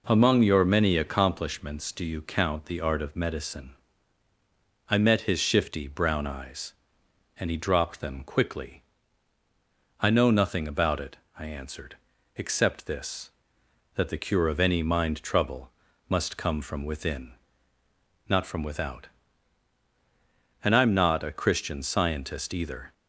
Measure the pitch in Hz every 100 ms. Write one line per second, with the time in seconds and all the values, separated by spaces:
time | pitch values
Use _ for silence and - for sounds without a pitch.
0 | - 110 123 127 107 98 90 104 104 85
1 | 76 - 95 - 76 - 73 73 - -
2 | 85 78 - - 87 76 - 85 82 76
3 | 76 85 85 80 - 73 65 - _ _
4 | _ _ _ _ _ _ _ _ - 104
5 | 107 110 - 87 - 107 92 80 69 71
6 | 82 76 71 69 65 69 - _ _ _
7 | _ _ _ - 87 82 95 90 82 -
8 | 73 67 69 - 120 - 64 - _ _
9 | _ _ _ _ _ _ _ _ _ _
10 | 107 117 123 104 98 92 78 73 80 73
11 | 69 - _ - 78 73 65 - - -
12 | _ _ _ - 98 - 107 - - 71
13 | - - - _ _ _ _ _ _ -
14 | 82 80 - 95 80 76 92 87 80 85
15 | 82 78 - 92 73 65 65 _ _ _
16 | _ 90 - - 87 78 69 78 71 78
17 | 85 69 64 - _ _ _ _ _ _
18 | _ _ - 95 - 87 76 73 73 62
19 | - _ _ _ _ _ _ _ _ _
20 | _ _ _ _ _ _ 107 117 123 95
21 | 87 80 78 - - 87 - 73 - -
22 | 85 76 69 73 - 90 78 65 - _